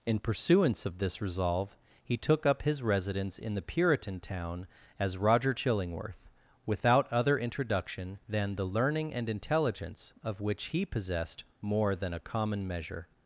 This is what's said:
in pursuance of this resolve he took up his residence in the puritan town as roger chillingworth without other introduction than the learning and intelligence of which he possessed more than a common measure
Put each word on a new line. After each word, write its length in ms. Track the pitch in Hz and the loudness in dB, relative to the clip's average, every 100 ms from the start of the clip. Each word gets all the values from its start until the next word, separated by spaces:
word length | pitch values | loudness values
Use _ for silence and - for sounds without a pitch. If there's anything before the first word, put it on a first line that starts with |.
in 140 | - 107 | 0 0
pursuance 640 | - 104 - 180 165 113 | 0 -2 4 6 6 0
of 120 | 98 90 | -4 -2
this 240 | 95 - | -2 0
resolve 540 | 98 87 90 87 98 - _ _ | -4 0 2 2 -2 -10 _ _
he 120 | - 120 | -6 -4
took 300 | - 151 143 | 2 2 4
up 160 | 135 | 2
his 200 | 147 147 | 0 0
residence 560 | 120 98 95 95 98 - | 2 2 2 -2 -2 -4
in 160 | 113 | -4
the 80 | 101 | -4
puritan 580 | - - 180 151 - 92 | -2 0 4 2 0 -8
town 460 | - 92 85 87 92 - - - | -6 -4 -4 -6 -10 -16 -20 -4
as 200 | 98 92 | -2 2
roger 360 | 104 117 131 | 4 4 2
chillingworth 760 | 123 131 107 90 85 - - - _ _ _ | 0 0 0 0 -4 -8 -12 -20 _ _ _
without 460 | - 101 120 127 - | -4 2 6 6 4
other 280 | 120 123 139 | 2 2 2
introduction 800 | 120 - 113 98 - - 92 98 - | 0 -4 0 -2 -2 -8 -8 -10 -4
than 260 | 107 101 | -2 0
the 100 | 98 | -2
learning 480 | 95 104 135 156 156 | 0 2 2 0 -2
and 160 | 120 113 | -4 -2
intelligence 840 | 107 - 156 143 104 85 - - - | -4 0 2 2 -2 -8 -10 -14 -8
of 160 | 113 101 | -8 -2
which 260 | 104 104 | -2 -2
he 200 | - 165 | -2 -2
possessed 580 | 196 120 92 85 82 - - _ | -2 -4 -2 -2 -2 -8 -16 _
more 340 | 104 104 104 | -2 2 2
than 180 | 92 92 | 0 -2
a 60 | 85 | -6
common 480 | - 110 107 101 95 | -4 -2 0 -2 -2
measure 400 | 87 82 87 85 _ | -4 -6 -10 -12 _